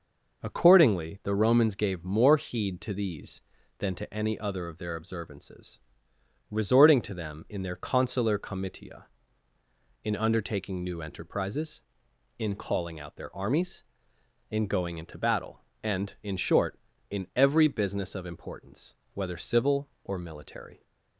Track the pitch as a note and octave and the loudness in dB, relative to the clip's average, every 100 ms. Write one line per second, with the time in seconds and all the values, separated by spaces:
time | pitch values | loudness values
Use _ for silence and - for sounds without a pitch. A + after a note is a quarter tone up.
0 | _ _ _ _ G#2+ - E3+ F#3 C3+ F#2+ | _ _ _ _ -8 6 8 10 8 4
1 | E2 E2+ G2+ G2+ A2 A#2+ A2+ G2 G2+ F2+ | -2 -6 -2 2 6 6 4 2 -2 0
2 | F2 G#2 B2+ D3+ - A#2+ G2+ F2+ - G2 | -2 4 6 4 2 -2 -2 -4 -6 -4
3 | G2+ D#2+ - - _ _ _ _ G2 F2 | -4 -6 -12 -16 _ _ _ _ -4 -4
4 | F#2 G#2+ G#2+ G#2+ G#2 F#2 E2+ E2 F2 E2 | -6 -4 -4 -2 -4 -4 -8 -8 -8 -8
5 | D#2+ F2 E2 C#2+ - - - - _ _ | -8 -10 -10 -14 -16 -18 -20 -20 _ _
6 | _ _ _ _ _ G#2+ G#2 B2+ D#3 C3+ | _ _ _ _ _ -4 4 8 8 6
7 | - F2 D#2+ D2+ - G#2 F#2 F2+ - B2+ | 0 -8 -8 -10 -10 -6 -6 -6 0 0
8 | B2+ - A2+ G2+ - F#2+ F#2+ - - - | 0 0 0 -2 -4 -6 -6 -8 -16 -18
9 | - _ _ _ _ _ _ _ _ _ | -20 _ _ _ _ _ _ _ _ _
10 | A2 G2 A2+ A2+ - G#2 - F#2 F2+ E2+ | -4 0 0 0 -2 -6 -4 -6 -4 -6
11 | D#2+ - - G#2 F#2+ A#2+ D#3+ - _ _ | -8 -10 -8 -4 -4 -4 -6 -10 _ _
12 | _ _ _ - A2 G2+ - G2 E2+ D#2+ | _ _ _ -6 -4 -4 -2 -4 -2 -8
13 | D2 - D2+ E2+ G2 D3 F3+ - _ _ | -12 -10 -12 -4 0 0 0 -8 _ _
14 | _ _ _ _ _ G#2+ G#2 G2 F2 E2 | _ _ _ _ _ -2 0 0 -2 -6
15 | D#2+ E2+ A#2 G#2 - - _ _ A2 F#2+ | -10 -4 -2 0 -4 -16 _ _ -4 -2
16 | G2+ - G#2 F#2+ - D#3 E2+ _ _ _ | -4 -6 -6 -6 2 2 2 _ _ _
17 | _ G2+ F2+ - C#3 D3+ D#3 - G2+ G2 | _ -8 -4 2 2 4 2 2 -2 -2
18 | F#2+ G2 F2 E2 - D#2+ C#2+ - - _ | -4 -6 -8 -10 -10 -12 -14 -16 -16 _
19 | _ - F#2 F2 - A#2 C3 C#3+ C#3+ _ | _ -6 -6 -6 0 0 2 -2 -4 _
20 | - F#2+ E2+ D2+ D2 - A1+ - _ _ | -8 -6 -6 -10 -12 -14 -14 -18 _ _
21 | _ | _